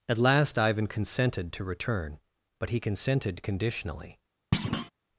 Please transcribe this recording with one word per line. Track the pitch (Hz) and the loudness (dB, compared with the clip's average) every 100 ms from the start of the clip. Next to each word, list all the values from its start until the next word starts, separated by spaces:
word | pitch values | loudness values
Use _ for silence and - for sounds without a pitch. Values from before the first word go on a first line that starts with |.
| - | -2
At | 113 | 2
last | 123 139 147 - | 4 6 4 2
Ivan | 110 107 107 | 2 2 -2
consented | - 101 - 127 - 87 | 0 0 2 2 0 -6
to | - | -6
return, | 95 90 - 104 78 76 _ _ _ _ | -6 -4 -2 -4 -4 -10 _ _ _ _
but | - | -4
he | 117 | -2
consented | 113 98 - 135 107 90 | -2 0 2 2 0 -4
conditionally. | - 98 113 - 82 78 87 - _ _ _ - - - - _ _ | -4 -2 -2 -2 -8 -10 -12 -18 _ _ _ 0 2 -4 -6 _ _